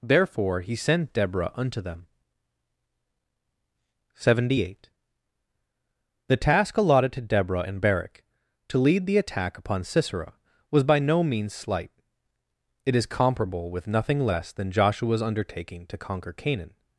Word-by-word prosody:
Therefore 105 - +2
He 115 +7 -6
sent 150 +5 +1
Deborah 95 -3 -1
unto 125 -1 -4
them. 85 -3 -11 2.1
(Seventy 125 +2 +3
eight) 95 -5 -4 1.4
The 130 - +4
task 185 - +3
allotted 135 - +5
to 130 - -7
Deborah 95 -5 0
and 95 0 -8
Barak, 100 -4 0 0.4
to - - -1
lead 160 +9 +4
the 200 +1 +3
attack 100 - -1
upon 95 0 -4
Sisera, - - -2 0.3
was 145 -2 +5
by 150 +2 +5
no 155 +4 +3
means 110 -9 -2
slight. - - -5 0.9
It 135 -2 +1
is 120 -2 +2
comparable 95 -9 -1
with 90 +2 -8
nothing 115 +6 0
less 85 -6 -2
than 95 -2 -6
Joshua's 110 +3 +2
undertaking 90 -5 -6
to 105 - -11
conquer 90 -2 -9
Canaan. 125 - -4
110 Hz, 135 wpm, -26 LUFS, 95-135 Hz, 2.1 s, allotted